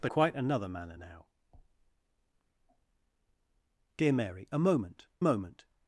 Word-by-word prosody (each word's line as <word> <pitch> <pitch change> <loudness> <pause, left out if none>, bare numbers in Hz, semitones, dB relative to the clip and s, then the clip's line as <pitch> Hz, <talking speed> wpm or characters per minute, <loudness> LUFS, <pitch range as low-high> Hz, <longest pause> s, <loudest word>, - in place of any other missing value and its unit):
But - - -2
quite 155 +1 +3
another 135 -6 -1
manner 85 -2 -11
now. 85 -1 -19 2.7
"Dear 150 -3 +4
Mary, 95 -7 -3
a 145 - -2
moment. 155 - +1
Moment! 95 -4 0
100 Hz, 100 wpm, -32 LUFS, 90-145 Hz, 2.7 s, Dear